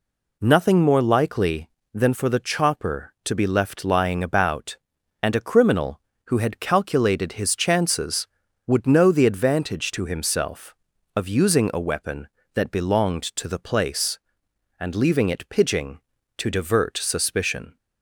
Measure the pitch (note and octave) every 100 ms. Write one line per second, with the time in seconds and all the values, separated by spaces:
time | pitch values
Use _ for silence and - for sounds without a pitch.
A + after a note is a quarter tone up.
0 | _ _ _ _ G#2+ D#3 G3+ F#3 D#3 C#3
1 | A#2 A#2 D#3 - F2+ D#2 E2 _ _ G#2+
2 | B2+ B2+ C3 A#2+ - - D3+ D3+ E2+ C#2
3 | - _ - G#2 G2 G2 G2 - F#2+ F#2
4 | F#2 F2+ F2+ G2+ F2+ D2+ - - _ _
5 | _ _ G#2+ A2 - A3+ A#3 G2 C#2 C#2+
6 | _ _ - A#2+ A2+ - - F#3 G3+ C#3+
7 | A2+ F#2 F#2 - G2+ - - F3 E3+ -
8 | D2 - - _ _ _ - B2 C3+ D3+
9 | F#3 D3+ A#2+ F#2+ B2+ D3+ D3 F2 - -
10 | E2+ E2 D#2 F2+ C#2 - - _ _ _
11 | _ G#2+ F#2 G#2+ G3 D#3 G#2+ F2 E2+ D2+
12 | - C#2+ D2 _ _ - F2+ F#2+ F2+ G#2
13 | G2+ E2+ - - F2+ F2 - A#2 D#2 -
14 | - - _ _ _ _ _ _ F2+ F2+
15 | D3 C#3+ G2 E2+ - - G3 F2+ C#2 C#2
16 | _ _ _ - A#2 F#2+ E2 A2 - -
17 | - E2+ - G2 - - - _ _ _